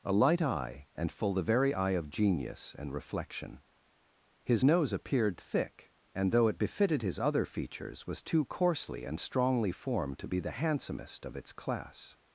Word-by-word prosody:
A - - -1
light 160 - +6
eye 70 - -2
and 85 0 -2
full 100 -3 -1
the 95 - +1
very 130 +8 +4
eye 95 0 +2
of 85 -4 -2
genius 90 -5 0
and 70 -1 -6
reflection. 75 0 -6 0.8
His 120 +1 +4
nose 150 - +6
appeared 105 - +1
thick, - - -3 0.2
and 95 0 +2
though 120 -1 +6
it 110 - 0
befitted 165 - +2
his 95 -4 -1
other - - +2
features - - -8
was - - -5
too 160 -3 +2
coarsely 155 - 0
and 75 +5 -5
strongly 125 -6 +2
formed 90 - -3
to - - -8
be 90 - 0
the 115 - -6
handsomest 155 -3 -2
of - - -8
its - - -8
class. - - -6
105 Hz, 175 wpm, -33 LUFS, 85-135 Hz, 0.8 s, light